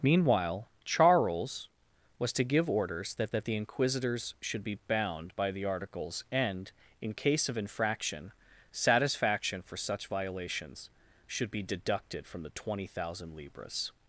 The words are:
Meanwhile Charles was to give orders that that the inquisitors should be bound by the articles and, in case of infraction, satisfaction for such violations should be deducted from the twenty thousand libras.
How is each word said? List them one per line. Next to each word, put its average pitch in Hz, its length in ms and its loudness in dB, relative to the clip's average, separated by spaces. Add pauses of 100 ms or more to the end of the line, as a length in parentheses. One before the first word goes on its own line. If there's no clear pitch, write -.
Meanwhile 113 640 4 (160)
Charles 135 840 4 (480)
was - 160 -2
to 131 100 2
give 151 260 2
orders 95 480 0
that 110 140 -2
that 107 140 -2
the 113 100 0
inquisitors 123 840 -2
should 104 220 -6
be 104 160 -4 (100)
bound 92 460 0
by 98 160 0
the 98 140 -4
articles 90 680 -4
and, 101 400 -2 (300)
in 110 120 -4
case 147 360 0
of 120 80 -4
infraction, 104 720 -4 (400)
satisfaction 117 960 2
for - 120 -10
such - 300 -4
violations 92 800 -6 (380)
should - 240 -2
be 104 120 -2
deducted 92 640 -2
from 87 160 -8
the 78 60 -8
twenty 101 380 -4
thousand 87 480 -6
libras. 69 560 -8 (180)